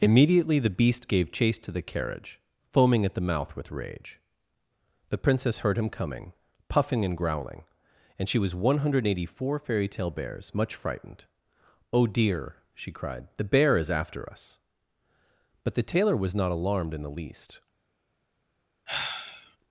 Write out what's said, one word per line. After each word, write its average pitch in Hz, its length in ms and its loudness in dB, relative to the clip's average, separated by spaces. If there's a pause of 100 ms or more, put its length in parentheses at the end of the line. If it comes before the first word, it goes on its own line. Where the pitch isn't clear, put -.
Immediately 151 540 6
the 117 140 2
beast 117 360 2
gave 90 240 2
chase 113 280 0
to - 120 -12
the 87 120 -6
carriage, - 580 -8 (320)
foaming 127 320 6
at 95 80 0
the 98 80 -2
mouth 82 340 -2
with - 140 -10
rage. 50 500 -10 (880)
The 104 80 -2
princess 131 420 0
heard 98 180 2
him 113 140 -2
coming, 73 420 -8 (360)
puffing 127 360 2
and 90 100 0
growling, 78 500 -4 (520)
and 95 100 -2
she - 120 0
was 95 160 0
one 120 240 2
hundred 139 260 0
eighty 90 320 -2
four 139 220 -4
Fairy 104 280 0
Tale 92 220 -4
Bears 65 460 -8
much 107 180 -2
frightened. - 520 -10 (680)
''Oh 120 140 4
dear!" 98 480 0 (180)
she - 180 -12
cried, 65 360 -10 (100)
"the - 60 -4
bear 135 340 4
is 82 140 0
after 78 360 -4
us!" - 300 -16 (1040)
But - 120 -2
the - 100 0
tailor 190 320 2
was 95 160 0
not 95 180 2
alarmed 87 440 0
in 73 80 -6
the 73 120 -8
least. - 460 -12 (2000)